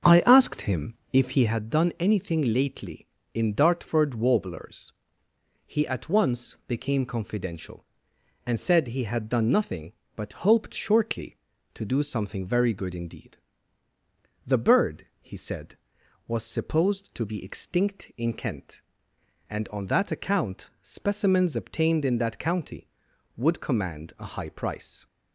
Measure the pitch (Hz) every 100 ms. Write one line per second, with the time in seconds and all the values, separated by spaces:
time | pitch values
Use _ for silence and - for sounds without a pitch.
0 | 160 170 - 262 - - - 85 92 -
1 | _ 135 131 135 110 113 110 151 175 -
2 | 185 214 - 160 131 113 139 - 90 78
3 | - _ _ 113 110 104 156 175 - 160
4 | 151 120 123 117 92 85 - - - _
5 | _ _ _ _ _ _ _ - 151 131
6 | - 196 165 120 - - - 117 - 139
7 | 127 117 104 107 90 82 - - _ _
8 | _ _ _ _ - 117 - 175 127 127
9 | 107 113 110 120 113 185 202 87 78 _
10 | _ - 107 - 190 226 - - - 220
11 | 220 - 78 _ _ _ _ - 104 135
12 | 143 117 101 101 92 123 123 101 92 87
13 | 85 - - - _ _ _ _ _ _
14 | _ _ _ _ 123 123 131 247 104 78
15 | - _ - 101 - 85 78 - _ _
16 | _ _ - 117 - - - 156 190 196
17 | - - 107 107 - - - 175 196 -
18 | - - 117 113 113 73 - - _ _
19 | _ _ _ _ _ 107 110 104 95 139
20 | 208 156 - 196 107 92 - _ - -
21 | 202 202 196 185 180 127 - - 160 165
22 | 139 120 117 - 160 180 143 - _ _
23 | _ _ _ - 139 170 - 117 90 76
24 | 78 - 104 - 82 - 107 - - -
25 | - _ _